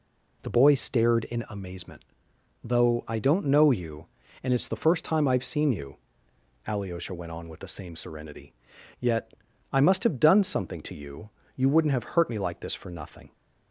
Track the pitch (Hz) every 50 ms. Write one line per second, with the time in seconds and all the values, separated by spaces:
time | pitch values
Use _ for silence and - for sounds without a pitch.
0 | _ _ _ _ _ _ _ _ - 110 95 120 135 147 143 131 - - - 120
1 | 113 120 117 117 - - 120 117 120 - 107 101 95 92 92 92 - - 80 -
2 | _ _ _ _ _ _ _ _ _ _ _ _ - 110 123 120 120 120 120 117
3 | - - 113 113 104 131 160 196 175 143 139 147 156 151 123 92 87 80 76 76
4 | 82 _ _ _ _ _ - - - 131 127 117 - - - - - 160 175 -
5 | - - 165 156 151 135 131 127 127 - - 151 151 151 113 80 69 67 69 _
6 | _ _ _ _ _ _ _ _ _ _ _ _ _ - 107 104 98 92 87 85
7 | - - 92 85 85 82 82 85 85 82 80 - - - - - 95 87 82 -
8 | - 90 78 78 78 78 73 71 71 - _ _ _ _ - - - - - _
9 | 123 120 113 113 - _ - _ _ _ _ _ _ _ - 135 139 170 190 -
10 | - 226 151 117 - 156 185 208 196 - - 120 92 76 92 80 - - 92 76
11 | 73 71 71 73 92 107 _ _ _ _ _ - 131 135 143 160 156 151 139 123
12 | - - - 170 165 - 117 104 98 87 87 _ - 90 - - - 90 90 80
13 | 73 - - - 69 71 _ _ _ _ _ _ _ _